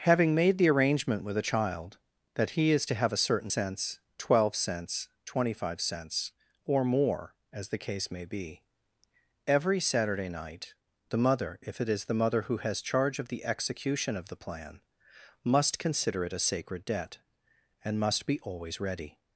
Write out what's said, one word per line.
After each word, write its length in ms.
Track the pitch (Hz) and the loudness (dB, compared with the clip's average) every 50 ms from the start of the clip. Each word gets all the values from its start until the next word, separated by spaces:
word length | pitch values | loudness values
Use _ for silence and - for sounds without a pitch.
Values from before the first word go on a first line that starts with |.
| - | 6
Having 280 | 175 170 170 175 160 156 | 6 6 6 6 4 4
made 240 | 160 170 185 190 | 4 4 4 6
the 100 | 185 180 | 6 6
arrangement 560 | 160 143 139 131 135 147 139 - - 110 101 95 | 6 8 6 6 6 4 2 2 0 0 0 -2
with 140 | 104 101 | -2 -2
a 100 | 107 101 | -2 0
child 520 | - - 113 110 95 90 85 82 95 - _ _ _ _ _ _ _ _ | 2 0 2 2 0 -2 -4 -8 -12 -14 _ _ _ _ _ _ _ _
that 180 | - 113 - | -2 -2 0
he 200 | - 165 156 156 | 2 2 4 4
is 160 | 156 139 - | 4 2 2
to 80 | - 123 | 0 0
have 180 | 101 123 107 107 | 2 2 2 2
a 120 | - - | 0 2
certain 260 | - 120 101 - 101 | 2 2 0 0 -2
cents, 520 | - 120 101 95 98 - - - - - _ _ _ | -2 -2 -2 -2 -4 -6 -8 -8 -8 -12 _ _ _
twelve 400 | - - - 127 113 110 104 - | -16 2 4 6 6 6 4 0
cents, 500 | - - - 90 87 87 - - - - _ _ _ _ | -2 -4 -4 -4 -6 -6 -8 -8 -10 -10 _ _ _ _
twenty 300 | - - 131 123 117 107 | -6 -2 -2 0 0 -2
five 260 | - - 85 87 87 | -4 -4 -6 -4 -4
cents, 540 | - - 87 82 80 80 - - - - _ _ _ _ _ _ _ | -6 -6 -6 -8 -10 -8 -8 -8 -8 -8 _ _ _ _ _ _ _
or 180 | - 139 135 131 | 0 0 2 2
more, 500 | 123 123 139 143 120 90 80 87 - _ _ _ _ - | 2 2 2 2 2 0 -2 -6 -14 _ _ _ _ -10
as 160 | 107 95 - | -10 -6 -6
the 80 | - | -6
case 340 | 104 - - 101 95 - - | -6 -4 -6 -6 -6 -6 -6
may 140 | 92 87 90 | -8 -10 -8
be 380 | 87 107 101 92 80 87 _ _ _ _ _ _ _ _ _ _ _ _ _ _ _ _ _ _ | -8 -8 -8 -8 -8 -12 _ _ _ _ _ _ _ _ _ _ _ _ _ _ _ _ _ _
every 320 | - 143 143 151 185 196 185 | 2 2 4 4 2 0 0
Saturday 480 | - - - 120 110 107 101 95 95 | 0 0 2 2 2 2 0 -2 -2
night, 460 | 92 85 82 80 80 80 - - - - _ _ _ _ _ _ _ | -4 -6 -8 -8 -10 -12 -14 -16 -18 -18 _ _ _ _ _ _ _
the 120 | - 113 120 | 0 2 4
mother 360 | 131 135 127 104 80 78 - | 4 2 2 -2 -6 -6 -8
if 180 | - 107 - - | -10 -10 -6 -4
it 80 | 113 | 0
is 160 | 110 107 101 - | 0 0 -2 0
the 180 | - 113 110 | -2 0 2
mother 200 | 113 113 113 113 | 2 2 2 0
who 160 | 104 - 120 | 0 0 -4
has 240 | 104 - 113 101 - | -2 -2 -4 -4 -4
charge 380 | - - - 131 135 139 131 - | -4 0 0 2 2 0 -2 -4
of 100 | 123 - | -6 -6
the 160 | 123 - - | -8 -6 -4
execution 720 | 113 113 - - - 123 - - 135 143 139 - - 113 | -4 -4 -4 -4 -6 -6 -4 -2 -2 -2 -2 -2 -4 -4
of 100 | 95 92 | -4 -6
the 140 | - - _ | -10 -14 _
plan 400 | - 95 85 80 80 76 82 - _ _ _ _ _ - - - - - _ _ _ | -10 -10 -10 -10 -10 -14 -16 -18 _ _ _ _ _ -20 -20 -20 -20 -20 _ _ _
must 340 | 120 127 143 143 - - - | 2 4 4 4 2 -4 -2
consider 460 | - 165 147 - - 113 95 92 87 | -4 -2 -2 0 -2 -2 -2 -2 -4
it 80 | 87 92 | -2 -4
a 120 | 90 - | -2 -2
sacred 380 | - 104 85 - - 95 87 - | -2 -2 -4 -4 -6 -10 -8 -4
debt, 360 | - 110 95 82 - - - _ _ _ _ _ _ _ _ _ _ _ _ _ | -4 -2 -2 -4 -6 -12 -20 _ _ _ _ _ _ _ _ _ _ _ _ _
and 160 | 107 107 107 | -4 0 2
must 240 | 107 104 - - - | 2 2 0 0 -2
be 120 | - 147 147 | -2 -4 -2
always 400 | - 110 90 85 85 82 82 - | -4 -10 -8 -8 -8 -10 -6 -4
ready. 400 | 101 95 92 87 78 73 _ _ _ _ _ | -4 -4 -4 -4 -8 -12 _ _ _ _ _